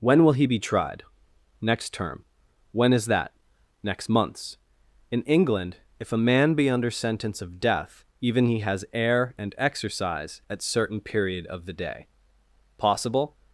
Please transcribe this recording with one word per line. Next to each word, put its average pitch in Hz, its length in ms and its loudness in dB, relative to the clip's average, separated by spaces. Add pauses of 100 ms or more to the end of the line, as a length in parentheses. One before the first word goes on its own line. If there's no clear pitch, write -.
'When 139 240 6
will 151 80 8
he 139 140 2
be 123 120 0
tried?' - 460 -2 (560)
'Next 113 320 0
term.' - 320 -8 (480)
'When 123 220 4
is 110 120 2
that?' 98 280 0 (500)
'Next 101 240 -6
months.' - 480 -2 (560)
'In 120 120 -2
England, 127 520 2 (240)
if 120 140 -6
a 113 40 0
man 131 360 4
be 143 160 2
under 123 200 0
sentence 110 520 -4
of 90 180 -12
death, 98 460 -2 (160)
even 123 240 2
he 117 140 0
has 98 340 -2
air 120 440 0
and 104 200 -8
exercise 92 840 -4 (100)
at 104 120 -8
certain 107 400 -2
period 92 460 -2
of 87 180 -12
the 90 80 -12
day.' 80 340 -10 (680)
'Possible? 120 580 0 (180)